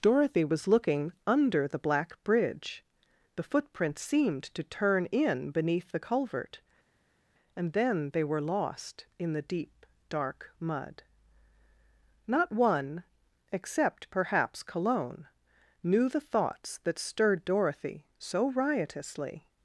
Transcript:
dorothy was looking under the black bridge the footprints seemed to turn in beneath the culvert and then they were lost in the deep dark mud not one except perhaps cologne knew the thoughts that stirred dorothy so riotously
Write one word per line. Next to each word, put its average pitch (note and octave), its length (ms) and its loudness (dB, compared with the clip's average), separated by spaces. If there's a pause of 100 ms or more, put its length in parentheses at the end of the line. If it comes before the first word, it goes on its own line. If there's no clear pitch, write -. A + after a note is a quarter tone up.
dorothy B3 420 4
was D#3 240 0
looking E3+ 460 2 (140)
under G#3+ 400 4
the D3 120 -4
black D3 440 0
bridge G3+ 600 0 (520)
the E3+ 80 -6
footprints F#3+ 580 -2
seemed A3+ 420 2
to - 200 -8
turn G3 440 2
in D3 440 0
beneath E3 400 0
the E3+ 80 -2
culvert - 640 -4 (920)
and F3 180 -4
then F#3+ 380 0
they D#3+ 120 0
were D3+ 180 -2
lost - 640 -6 (120)
in E3+ 160 -4
the D3+ 80 -2
deep - 440 -8 (240)
dark C#3 500 -6
mud D#3+ 440 -8 (1200)
not C#4+ 260 0
one F3 520 0 (480)
except - 600 -2
perhaps F3+ 500 -2
cologne F3 680 -4 (560)
knew G#3+ 260 4
the C#4+ 120 -2
thoughts - 640 -4
that E3 160 -2
stirred G#3 460 0
dorothy E3 600 -2 (140)
so A#3 320 -2
riotously F#3+ 960 -4 (180)